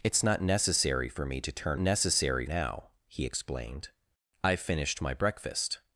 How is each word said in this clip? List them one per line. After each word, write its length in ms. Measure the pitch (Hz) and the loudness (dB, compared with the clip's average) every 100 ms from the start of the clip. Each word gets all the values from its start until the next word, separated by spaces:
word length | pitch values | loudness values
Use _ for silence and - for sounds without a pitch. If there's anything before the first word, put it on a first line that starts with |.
"It's 200 | 110 - | 2 2
not 180 | 110 104 | 2 4
necessary 680 | 92 101 - 85 73 65 64 | 4 4 4 2 2 2 -2
for 180 | - | -4
me 140 | 69 67 | -4 -2
to 100 | - | -4
turn 280 | - - 73 | -4 -2 2
necessary 680 | 92 104 90 - 69 64 60 | 2 2 2 2 2 0 -2
now," 420 | 85 67 50 - _ _ | -2 -2 -6 -14 _ _
he 180 | - | -6
explained. 680 | 64 - - 65 58 67 - _ _ _ _ _ | -4 -4 -6 -6 -6 -10 -12 _ _ _ _ _
"I've 180 | 95 90 | 0 0
finished 420 | - 80 71 - | 0 0 0 -2
my 100 | 71 | -4
breakfast. 680 | 65 101 - - - - - _ | 0 0 0 -6 -4 -4 -6 _